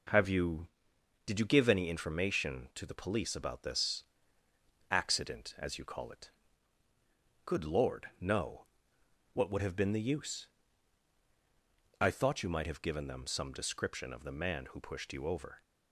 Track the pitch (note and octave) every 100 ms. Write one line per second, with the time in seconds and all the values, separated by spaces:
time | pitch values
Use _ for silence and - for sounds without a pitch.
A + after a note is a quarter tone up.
0 | - G#2+ F#2+ F#2+ F2 D#2+ E2 _ _ _
1 | _ _ - G#2 G#2+ D3 A#2+ G2 E2+ E2
2 | E2 D#2+ F#2+ - D2+ B1+ B1 - D2 -
3 | F2+ G#2+ - - C#2 B1 - - - -
4 | - _ _ _ _ _ _ _ _ F#2+
5 | - - - - - - D2 - - -
6 | B2 - - _ _ _ _ _ _ _
7 | _ _ _ _ - F3+ D#2 F2+ A#2+ -
8 | - - F#2 G#2+ D#2+ - - _ _ _
9 | _ _ _ - F#2+ G2 G2 F#2 G2 G#2+
10 | A2+ C#3+ - - - _ _ _ _ _
11 | _ _ _ _ _ _ _ _ _ _
12 | G2 - C3 - F#2 E2 D#2 D2+ E2+ D2+
13 | C#2 C2 C2 - C#2 C2 - - - -
14 | B1+ B1 C#2 C#2 F2 D#2 - - - C2+
15 | - C2+ D2 F2+ - - _ _ _